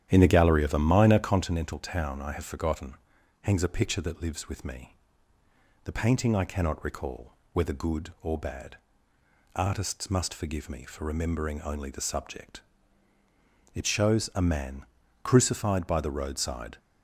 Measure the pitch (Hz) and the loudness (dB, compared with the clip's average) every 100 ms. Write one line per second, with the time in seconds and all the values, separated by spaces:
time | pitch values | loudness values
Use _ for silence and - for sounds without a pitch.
0 | _ 92 87 87 85 78 73 76 78 92 | _ 8 10 8 8 4 2 2 6 8
1 | 110 107 - 95 87 82 80 73 - 90 | 8 6 4 0 0 -4 -4 -8 -6 -4
2 | 73 67 71 - - - 80 76 67 71 | -4 -6 -8 -10 -10 -4 -2 -4 -8 -16
3 | _ _ _ _ - 98 87 - - - | _ _ _ _ 0 0 0 -2 -2 -2
4 | 82 - 87 73 - 76 76 64 64 _ | -4 -6 -8 -8 -12 -12 -10 -12 -18 _
5 | _ _ _ _ _ _ _ _ - - | _ _ _ _ _ _ _ _ -10 -2
6 | 113 127 123 104 92 95 82 73 69 - | 2 2 2 0 0 -2 -2 -2 -8 -8
7 | 69 64 60 _ _ 87 85 69 82 78 | -10 -10 -16 _ _ -2 -2 -2 -4 -4
8 | 82 - - 78 76 67 67 - _ _ | -6 -10 -6 -6 -6 -10 -16 -20 _ _
9 | _ _ _ _ _ - 95 104 95 - | _ _ _ _ _ -4 -2 -2 -6 -8
10 | - 92 - - 78 76 - 64 65 - | -2 -2 -2 -8 -6 -6 -8 -14 -14 -8
11 | 78 78 82 80 78 76 78 73 69 - | -6 -2 -2 -2 -4 -6 -6 -6 -8 -8
12 | - 73 - - - - _ _ _ _ | -6 -6 -8 -18 -16 -20 _ _ _ _
13 | _ _ _ _ _ _ _ - - - | _ _ _ _ _ _ _ -6 -4 2
14 | 104 110 - 95 87 76 65 67 - _ | 2 2 0 0 2 0 -4 -10 -18 _
15 | _ _ - 127 - - 107 95 87 82 | _ _ 4 4 6 -2 -2 -2 0 -2
16 | 76 69 69 69 - 62 57 - _ _ | -2 -6 -6 -6 -6 -8 -12 -16 _ _